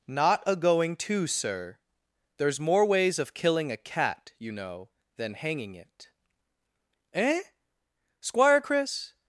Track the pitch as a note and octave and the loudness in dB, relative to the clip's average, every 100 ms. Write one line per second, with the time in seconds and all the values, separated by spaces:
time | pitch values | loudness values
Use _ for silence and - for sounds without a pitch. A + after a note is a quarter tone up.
0 | - C3+ D#3+ G3+ - F#3+ F3 E3+ E3 E3+ | -6 2 2 4 0 2 4 4 2 -4
1 | - G#3 D#3+ - A2 F#2+ F2+ F#2 _ _ | -4 -2 0 -2 -4 -6 -10 -16 _ _
2 | _ _ _ _ C#3+ C#3+ D#3 F#3+ G#3 F#3+ | _ _ _ _ -2 0 0 2 4 4
3 | F#3 F3 F3+ - E3+ D#3+ D3+ A2 - E3+ | 2 0 -6 0 0 0 -2 -8 -6 -2
4 | B2+ - - _ A2+ G#2 F#2+ F2+ F#2+ _ | -2 -2 -16 _ -12 -10 -10 -12 -16 _
5 | _ - A2+ G#2 D#3 D#3 G#2 F2+ E2 _ | _ -8 -8 -6 -8 -6 -10 -14 -20 _
6 | - _ _ _ _ _ _ _ _ _ | -20 _ _ _ _ _ _ _ _ _
7 | _ E3+ B3 E4 F#4+ _ _ _ _ _ | _ -2 0 -2 -4 _ _ _ _ _
8 | _ _ - A#3 C#4 C#4+ C#4+ C#4+ C#4 - | _ _ -6 4 6 6 2 -2 -2 -8
9 | - _ | -12 _